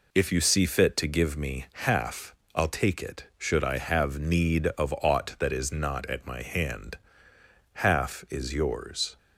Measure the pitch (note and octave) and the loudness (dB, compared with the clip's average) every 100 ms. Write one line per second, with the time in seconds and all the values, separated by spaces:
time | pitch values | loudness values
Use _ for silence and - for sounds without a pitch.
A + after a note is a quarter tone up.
0 | _ F#2+ G2 E2+ - G2 F2 - F#2+ - | _ 2 4 2 4 4 4 6 4 4
1 | D2+ D#2 D#2+ D2+ C#2 C2 - - - F2+ | -2 2 0 0 -4 -6 -10 -4 0 0
2 | A#1 - - - _ - D#2+ - G#2+ F2 | -2 -10 -16 -20 _ -2 -2 2 0 0
3 | - - - _ - D#2+ C2+ C2 - E2 | -8 -12 -20 _ 0 0 0 -4 0 0
4 | C#2+ C#2+ D#2 E2+ E2+ D#2+ E2 - D2 D2 | 2 0 2 2 4 2 0 0 -2 0
5 | D#2 C#2+ - - C#2+ C2 C2+ D#2 D2 C2+ | 2 2 -2 -4 -2 -2 -4 -2 -2 -4
6 | - C2+ C2 B1 A#1+ F2+ D2+ G#1+ G#1+ - | -6 -8 -8 -10 -6 -2 -2 -4 -12 -16
7 | _ _ - - - _ _ - G#2 D#2 | _ _ -20 -20 -20 _ _ 0 2 4
8 | B1 - - C#2 B1+ C#2+ D2 A1 - - | 0 -8 -8 -6 -4 0 0 -2 -8 -6
9 | - - _ | -6 -6 _